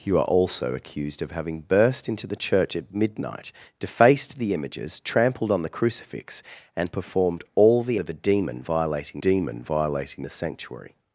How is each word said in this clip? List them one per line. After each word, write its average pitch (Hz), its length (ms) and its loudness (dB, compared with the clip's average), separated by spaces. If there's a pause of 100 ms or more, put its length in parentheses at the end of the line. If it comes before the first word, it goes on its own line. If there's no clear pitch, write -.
','You 95 160 2
are 71 80 4
also 90 480 2
accused 73 480 -8
of 76 80 -6
having 80 320 -6
burst 107 480 4
into 110 160 -6
the 101 100 -6
church - 400 2
at 85 160 -6
midnight, 104 600 -2 (260)
defaced 131 600 2
the 110 120 -2
images, 73 480 -6
trampled 117 520 0
on 92 100 2
the 80 80 -6
crucifix, - 720 -4 (340)
and 85 160 -2
performed 90 520 0 (100)
all 117 300 8
the 120 160 -2
of 87 120 -2
a 78 100 -8
demon 87 420 0
violating 76 600 -2
demon 78 440 2
violating 71 640 -2
the 71 60 -8
sanctuary.' 62 680 -8 (200)